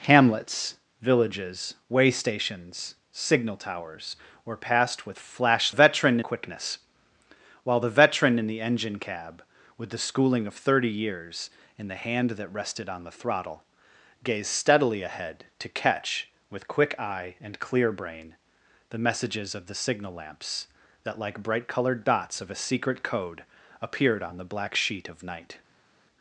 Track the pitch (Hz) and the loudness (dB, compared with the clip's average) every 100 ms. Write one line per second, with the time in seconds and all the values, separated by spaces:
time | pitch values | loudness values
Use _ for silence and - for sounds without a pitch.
0 | - 143 127 107 - - - - _ _ | 10 10 10 4 -4 -8 -8 -10 _ _
1 | 117 127 110 98 92 92 - - _ 127 | 2 4 4 -2 -10 -10 -12 -14 _ 4
2 | 131 123 123 104 - 98 87 - - - | 4 4 -4 -2 -6 -8 -12 -14 -14 -16
3 | _ - - 147 113 98 104 87 82 80 | _ -10 2 2 2 -6 -8 -8 -10 -14
4 | - - - - - 107 - 120 123 - | -14 -16 -20 -18 -12 -10 2 2 2 -2
5 | - 95 - - 120 117 - - 151 - | -10 -14 -16 -2 2 4 2 6 6 6
6 | 143 117 110 117 - 82 - - _ _ | 2 2 0 -6 -8 -10 -10 -10 _ _
7 | _ _ _ - - - 127 120 120 107 | _ _ _ -20 -20 -10 0 2 4 8
8 | 151 - 139 117 110 110 113 120 110 101 | 8 8 4 4 0 -4 -2 -2 -2 -6
9 | - 87 82 80 - _ _ - 113 113 | -8 -10 -10 -16 -20 _ _ -14 -10 -6
10 | - - 131 123 104 - - 135 120 104 | -4 2 2 2 -2 -2 2 2 2 -2
11 | 110 90 85 - - _ _ - 101 92 | -4 -6 -12 -14 -14 _ _ -14 -12 -8
12 | 117 120 123 104 95 104 98 - 95 90 | -4 0 0 -2 -8 -8 -8 -10 -10 -10
13 | 85 - 120 98 87 78 _ _ _ - | -12 -8 -4 -4 -6 -12 _ _ _ -20
14 | _ _ - 107 104 - - 147 131 104 | _ _ -4 -4 -4 0 4 4 4 0
15 | 87 - 85 80 - _ 104 - 139 95 | -6 -8 -10 -12 -20 _ -10 0 0 0
16 | - - - _ _ 101 - - 147 - | -4 -8 -8 _ _ -14 -4 0 0 -2
17 | 107 95 90 92 107 98 - 127 120 98 | -8 -8 -10 -14 -16 -14 -2 0 0 -2
18 | 90 80 80 _ _ _ _ _ _ 113 | -10 -12 -18 _ _ _ _ _ _ -2
19 | 117 113 120 110 101 104 90 101 - 110 | -2 0 -6 -6 -8 -12 -12 -6 -4 -4
20 | 101 87 78 76 - - - _ _ _ | -8 -12 -14 -12 -10 -10 -12 _ _ _
21 | 113 107 104 104 107 113 120 - 123 120 | -10 -8 -8 -8 -2 -2 -2 -2 0 0
22 | 117 113 90 - 95 95 - 127 131 127 | 0 0 0 -10 -10 -10 -4 -2 -2 -4
23 | - 113 90 82 - _ - - - - | -4 -4 -6 -12 -20 _ -20 -12 -10 2
24 | 135 104 87 90 90 101 101 - - 101 | 2 2 -4 -10 -10 -8 -4 -4 -4 -6
25 | - 82 90 85 85 - _ _ _ _ | -10 -14 -12 -12 -14 -20 _ _ _ _
26 | _ _ | _ _